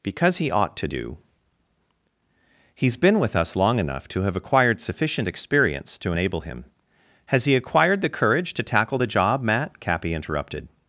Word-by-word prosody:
"Because 175 - +1
he 160 -6 -1
ought 105 - 0
to - - -3
do. - - -7 1.6
He's 125 -2 +1
been 195 - +4
with - - -1
us 85 +1 0
long 115 +6 +2
enough 70 -7 -5
to 95 - -4
have 95 -1 -2
acquired 120 +4 +3
sufficient 155 -1 -3
experience - - 0
to 90 - -4
enable 85 0 -2
him" 60 -8 -13 0.6
"Has 130 -3 +2
he 140 -2 +4
acquired 170 +10 +3
the 160 - 0
courage 170 +1 +1
to 120 - -2
tackle 115 +4 0
the 125 -1 0
job, 135 +5 +1
Matt?" 110 -2 -1
Cappy 85 - -3
interrupted. 75 -2 -7
115 Hz, 170 wpm, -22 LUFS, 90-135 Hz, 1.6 s, been